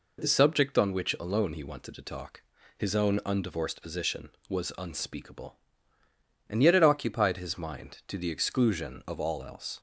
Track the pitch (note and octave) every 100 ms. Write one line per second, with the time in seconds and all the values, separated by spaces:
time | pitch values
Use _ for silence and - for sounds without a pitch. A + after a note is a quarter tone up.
0 | _ - D3 - D3 E3 C#3 - G2+ F#2+
1 | F2+ - F2 G#2+ F#2 D#2 C#2 D2 - -
2 | - C2+ C2 - _ _ - _ G2+ G#2
3 | G#2 G2+ - G2+ F2+ E2+ D#2+ - E2 E2+
4 | E2+ D#2+ E2+ _ _ F#2+ F2 - F2+ D#2
5 | - D2 - - C2 _ _ _ _ _
6 | _ _ _ _ _ A2 D3 F#3 D#3 C#3+
7 | A2+ A#2+ G2+ F2+ F2+ - D#2+ D2 C2+ -
8 | - G2 E2+ D2+ - - A#2+ F2+ D2 -
9 | - D#2 D#2 D2 C2 C2+ - -